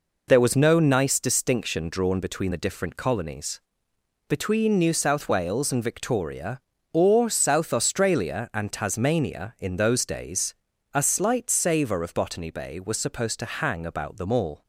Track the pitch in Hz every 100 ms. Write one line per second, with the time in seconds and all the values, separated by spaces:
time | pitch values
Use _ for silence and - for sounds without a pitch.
0 | _ _ - 127 120 135 151 165 151 131
1 | 135 - 127 - - 120 - - 82 92
2 | 92 95 87 - 95 87 98 - 90 -
3 | 131 117 80 67 - - _ _ _ _
4 | _ _ _ 147 - 220 220 202 165 160
5 | 143 147 - 104 87 110 147 127 113 -
6 | - 117 78 65 87 127 _ _ _ 160
7 | 190 220 233 - - 151 160 120 - -
8 | 196 156 80 82 120 107 104 - 104 113
9 | 131 165 110 67 101 - 95 90 107 123
10 | - 64 64 90 - - _ _ _ 143
11 | 139 - 196 247 - - 180 160 131 92
12 | 85 - 95 - 82 78 65 82 92 110
13 | 143 - 113 - 113 - 156 85 82 78
14 | 73 - 90 123 85 73